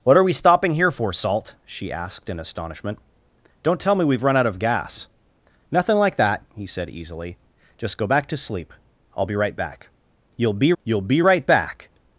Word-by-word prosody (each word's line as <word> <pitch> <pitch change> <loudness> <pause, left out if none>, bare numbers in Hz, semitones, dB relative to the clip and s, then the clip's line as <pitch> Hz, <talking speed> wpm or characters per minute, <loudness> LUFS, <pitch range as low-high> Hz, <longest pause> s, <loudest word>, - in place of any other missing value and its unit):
"What - - +7
are 185 - +8
we 185 -2 +2
stopping 175 0 +5
here 180 +4 +4
for, 110 - -4
Salt?" - - -1
she - - -10
asked - - -8
in 85 - -7
astonishment. 80 +5 -9 0.6
"Don't 170 +3 +1
tell 200 +2 +3
me 185 -3 +1
we've 135 -5 +1
run 135 -1 +4
out 125 -2 +4
of 100 -5 -4
gas!" 115 +3 -1 0.6
"Nothing 180 +5 +2
like 205 -2 +3
that," 105 0 +2
he 105 -2 -11
said 90 -2 -4
easily. 85 +2 -12 0.4
"Just - - -5
go - - -2
back 140 +1 +2
to 155 - -4
sleep. 105 - -3 0.4
I'll - - -2
be 105 - -5
right 105 0 -1
back." - - -8 0.5
"You'll 115 -3 0
be 145 +11 +4
you'll 110 -4 -2
be 140 - +2
right 185 -1 +5
back! - - +1
120 Hz, 195 wpm, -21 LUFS, -, 0.6 s, are